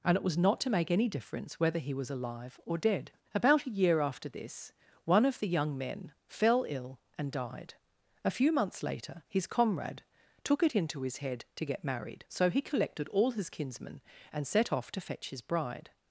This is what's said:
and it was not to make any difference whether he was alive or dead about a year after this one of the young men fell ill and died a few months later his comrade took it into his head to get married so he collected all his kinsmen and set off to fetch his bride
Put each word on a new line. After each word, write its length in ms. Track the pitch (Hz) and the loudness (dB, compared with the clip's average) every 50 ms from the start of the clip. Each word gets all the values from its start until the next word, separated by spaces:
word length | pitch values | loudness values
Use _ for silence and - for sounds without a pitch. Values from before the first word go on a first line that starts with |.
| - | 4
and 120 | 180 175 | 4 2
it 80 | 190 - | 4 2
was 140 | 185 147 | 2 2
not 220 | 165 175 190 233 - | 4 4 4 4 2
to 80 | - 269 | 0 0
make 200 | 226 175 165 - | 2 2 2 2
any 180 | 175 190 240 | 2 2 2
difference 520 | 226 - 131 - - - - - - - - | 0 -2 -4 -6 -6 -8 -8 -8 -10 -2 0
whether 200 | 165 165 160 170 | 0 0 2 0
he 140 | 127 147 135 | -4 -4 -4
was 160 | 135 131 120 | -4 -4 -4
alive 500 | 139 127 123 120 120 117 123 127 - - _ | -4 -4 -4 -4 -6 -8 -10 -12 -14 -14 _
or 120 | - 165 | -4 -4
dead 340 | 165 - 226 202 139 120 - _ _ _ _ - | 0 0 0 0 0 -4 -10 _ _ _ _ -8
about 320 | - 233 262 302 294 - | 0 4 4 4 4 2
a 60 | 262 | -4
year 280 | 214 196 190 175 165 156 | 0 2 4 4 4 4
after 300 | 147 139 131 - - 143 | 2 0 -2 -6 -10 -10
this 440 | - - - - - - - - _ _ _ _ _ _ _ | -8 -8 -12 -10 -12 -14 -16 -18 _ _ _ _ _ _ _
one 200 | 165 170 208 240 | 4 6 6 6
of 140 | 277 247 - | 4 0 -2
the 80 | 220 | -2
young 300 | 180 170 156 147 156 143 | 0 0 0 0 0 -2
men 360 | 131 131 127 - - - 165 _ _ _ | -4 -4 -4 -6 -8 -10 -12 _ _ _
fell 360 | _ - - 214 226 240 254 - - | _ -2 2 4 4 4 4 2 0
ill 300 | 143 131 123 127 135 _ _ _ _ | -4 -6 -6 -8 -12 _ _ _ _
and 140 | - 147 139 | -6 -6 -2
died 420 | 131 139 127 113 - - - - - _ _ _ _ _ _ _ _ _ - | -2 -4 -4 -4 -6 -10 -12 -12 -18 _ _ _ _ _ _ _ _ _ -2
a 80 | 196 | -2
few 200 | - - 254 302 | 2 4 2 4
months 300 | 320 294 208 - - - | 4 4 2 0 -2 -4
later 420 | - 143 135 123 - - - 170 _ | -4 -4 -4 -4 -6 -10 -12 -14 _
his 200 | _ - 190 180 | _ -2 -2 -2
comrade 560 | - - - 240 226 196 139 - - 131 - _ _ _ _ _ _ _ _ _ | 0 2 2 4 4 2 0 -2 -6 -8 -10 _ _ _ _ _ _ _ _ _
took 200 | - 294 - 349 | 0 2 4 4
it 120 | 302 - | 2 2
into 260 | 208 165 151 - 147 | 2 0 0 -4 -4
his 160 | 131 131 - | -4 -4 -4
head 280 | - 143 131 127 117 - _ _ | -4 -4 -4 -4 -6 -8 _ _
to 100 | - 160 | -8 -4
get 180 | 139 135 - - | -4 -4 -4 -2
married 420 | 139 131 120 123 - - - - _ | -4 -4 -4 -6 -8 -10 -12 -16 _
so 200 | - - 180 180 | 0 2 2 4
he 120 | 165 277 | 4 2
collected 460 | - - - 240 160 - - - 147 - | -2 0 0 0 0 0 0 -6 -6 0
all 220 | - 196 233 262 | 4 4 4 4
his 180 | 240 214 175 - | 2 -2 -6 -6
kinsmen 520 | - - 147 131 120 - 135 - - - _ - - - - - - | -4 -6 -6 -6 -6 -8 -10 -10 -10 -12 _ -20 -20 -20 -20 -8 -6
and 140 | 151 143 | -6 -4
set 260 | - - 202 233 - 156 | 2 2 2 2 4 0
off 180 | 131 120 - | -2 -2 -6
to 100 | - 185 | -10 -10
fetch 280 | - - 139 - - - | -8 -8 -8 -8 -8 -10
his 120 | - 123 | -10 -12
bride 500 | - - 170 170 147 123 - - - - _ _ _ _ | -6 -2 -2 -2 -2 -2 -6 -8 -12 -18 _ _ _ _